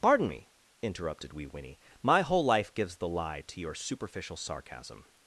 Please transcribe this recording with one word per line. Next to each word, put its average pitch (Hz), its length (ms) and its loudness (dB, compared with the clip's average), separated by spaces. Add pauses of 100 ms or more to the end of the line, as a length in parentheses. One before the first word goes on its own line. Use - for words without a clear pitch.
"Pardon 226 260 6
me," 65 220 -8 (320)
interrupted 85 520 -4
Wee 76 160 -8
Winnie. 71 320 -12 (220)
"My 165 200 6
whole 170 220 2
life 110 280 4
gives 95 240 -2
the 90 120 -2
lie 80 400 -2
to - 120 -12
your 80 140 -6
superficial - 640 -8
sarcasm. 62 680 -10 (200)